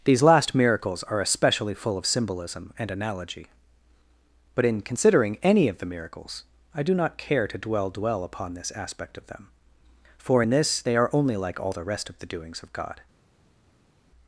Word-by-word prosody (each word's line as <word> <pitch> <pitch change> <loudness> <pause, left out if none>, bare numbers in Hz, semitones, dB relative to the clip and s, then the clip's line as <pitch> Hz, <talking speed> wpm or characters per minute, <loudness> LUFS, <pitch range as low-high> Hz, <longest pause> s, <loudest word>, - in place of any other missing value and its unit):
These 135 0 +5
last 160 -3 +7
miracles 120 -4 +2
are - - -2
especially 105 -2 +2
full 95 - -4
of 95 - -3
symbolism 90 -5 -2
and 110 -3 -5
analogy. 95 -3 -7 1.1
But 125 - +1
in 110 -4 +1
considering 120 - +3
any 195 -5 +6
of 95 - -6
the 95 - -8
miracles, 85 -6 -11 0.3
I 145 - -3
do 190 - +2
not 170 -3 -1
care 145 -3 0
to - - -9
dwell 105 -4 -3
dwell 105 +1 -3
upon 90 0 -9
this 90 -1 -7
aspect - - -11
of - - -17
them, - - -17 0.7
for 125 - +2
in 115 -1 +2
this 145 +4 +3
they 120 -1 -1
are 120 0 +4
only 140 -6 +2
like 90 -2 -6
all 95 - -3
the 85 -3 -9
rest 105 0 -5
of - - -20
the - - -13
doings 80 0 -11
of - - -22
God. - - -9
110 Hz, 185 wpm, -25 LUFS, 95-130 Hz, 1.1 s, last